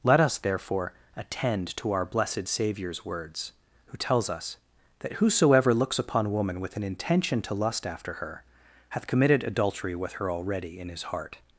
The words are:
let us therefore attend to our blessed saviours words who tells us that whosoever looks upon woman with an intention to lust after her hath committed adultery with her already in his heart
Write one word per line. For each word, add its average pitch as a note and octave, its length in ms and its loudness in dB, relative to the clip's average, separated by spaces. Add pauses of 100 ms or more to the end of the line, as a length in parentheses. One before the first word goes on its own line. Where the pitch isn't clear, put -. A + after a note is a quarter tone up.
let B2+ 160 6
us D3+ 180 2
therefore F#2+ 560 -2 (220)
attend G#2 640 -4
to G#2+ 140 -2
our F#2 140 0
blessed G2+ 440 -2
saviours G2 560 -4
words E2 480 -10 (360)
who - 100 -12
tells A#2+ 320 0
us - 260 -8 (440)
that - 140 -8
whosoever C3+ 600 6
looks A#2+ 260 2
upon G#2+ 320 0
woman G2 280 0
with F#2+ 160 -6
an G#2 80 -4
intention A#2 580 0
to - 120 -6
lust G#2 320 -2
after E2+ 280 -8
her D#2 300 -10 (460)
hath - 180 -6
committed C3 360 4
adultery G2+ 500 0
with F2+ 200 -4
her F#2+ 180 -4
already F2+ 480 -6
in F2+ 80 -10
his E2+ 160 -10
heart D#2 360 -8 (180)